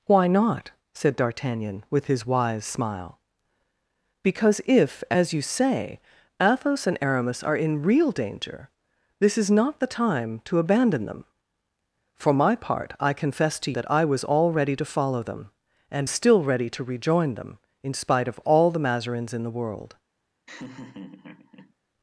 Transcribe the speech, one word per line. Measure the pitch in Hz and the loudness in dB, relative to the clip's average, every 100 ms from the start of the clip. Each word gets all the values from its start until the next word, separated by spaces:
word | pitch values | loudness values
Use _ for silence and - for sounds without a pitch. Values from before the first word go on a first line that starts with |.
"Why | - 196 180 | 6 4 6
not?" | 190 226 147 - _ _ | 4 2 0 -8 _ _
said | - 151 | -2 -2
D'Artagnan, | 120 120 - 139 113 107 98 - | 2 -2 -2 -6 -4 -6 -8 -4
with | 147 | -2
his | - 131 | 0 -2
wise | 113 127 120 110 | 0 0 0 -2
smile. | - - 113 98 90 - _ _ _ _ _ _ _ _ _ _ | -6 -4 -4 -6 -12 -18 _ _ _ _ _ _ _ _ _ _
"Because | 196 - 220 208 | -2 2 2 2
if, | - 254 143 - - | 4 4 4 -2 -2
as | 180 175 | 0 2
you | 156 | -2
say, | - - 262 151 101 - _ _ _ _ | -4 0 0 0 -6 -12 _ _ _ _
Athos | 196 254 285 277 - | 2 2 0 -2 -2
and | - | -2
Aramis | 139 131 123 120 | 0 0 -2 -4
are | 151 | -2
in | 151 160 151 | 0 0 0
real | 156 269 320 | 2 4 2
danger, | 180 104 104 - - 139 _ _ _ _ _ | 0 -6 -6 -12 -12 -18 _ _ _ _ _
this | 202 226 | 2 2
is | 196 | 4
not | 208 262 - | 4 2 -2
the | 254 | -6
time | - 233 139 113 110 | -2 0 0 -2 -8
to | - 170 | -2 -2
abandon | 165 214 254 143 | 2 4 4 2
them. | 104 - - _ _ _ _ _ _ _ _ | -4 -10 -16 _ _ _ _ _ _ _ _
For | _ 156 | _ 0
my | 139 160 | 4 4
part, | 240 - - - - | 2 -2 -6 -6 -4
I | 143 | -2
confess | 139 147 - 156 - | -2 -4 0 -2 0
to | - | -6
that | 123 - | -4 0
I | 151 | 0
was | 165 131 | 2 0
all | - 147 170 | 0 2 2
ready | 160 143 135 | 2 0 -2
to | |
follow | 151 - 135 127 | -4 -2 -2 -2
them | 110 110 110 _ _ _ _ | -6 -10 -14 _ _ _ _
and | 143 135 | -6 -4
still | - 240 214 | 0 4 4
ready | 139 127 117 | 4 -2 -2
to | - | -6
rejoin | 127 123 160 170 156 | -8 -4 0 2 0
them, | 107 - - _ _ | -4 -10 -16 _ _
in | 135 | -10
spite | 135 - 127 123 | -8 0 0 0
of | - | -4
all | - 156 170 | 2 4 4
the | 165 | 2
Mazarins | 135 120 117 120 117 | 0 -2 -4 -6 -6
in | 120 | -6
the | 117 117 | -6 -6
world." | 113 101 113 - _ _ _ _ - - 262 262 240 202 190 - - - _ - - _ _ _ | -6 -8 -12 -20 _ _ _ _ -20 -18 -16 -16 -16 -16 -18 -18 -20 -20 _ -20 -20 _ _ _